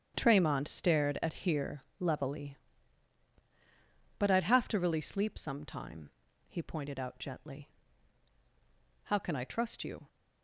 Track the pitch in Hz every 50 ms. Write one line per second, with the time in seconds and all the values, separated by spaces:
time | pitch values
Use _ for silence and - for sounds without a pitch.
0 | _ _ - - - 240 220 196 175 156 147 135 147 - - - - 180 160 151
1 | 147 143 143 - - 160 - - - 185 156 147 139 - 151 143 - _ _ _
2 | 180 170 156 143 139 131 143 147 147 143 139 - _ _ _ _ _ _ _ _
3 | _ _ _ _ _ _ _ - _ _ _ _ _ _ _ _ _ _ _ -
4 | - _ - - 202 196 190 185 165 180 240 262 - - - 190 175 175 160 160
5 | 151 - - 196 208 214 - - - 156 139 143 151 - - 143 120 113 - 160
6 | 151 147 _ _ _ _ _ _ _ _ - 175 156 - - 156 143 143 139 135
7 | 127 127 - - - 143 - - - 147 135 143 143 _ _ _ _ _ _ _
8 | _ _ _ _ _ _ _ _ _ _ _ _ _ _ _ _ _ _ _ _
9 | _ - 208 196 - - 156 131 127 - - - 240 220 - - - - - -
10 | 143 - _ _ _ _ _ _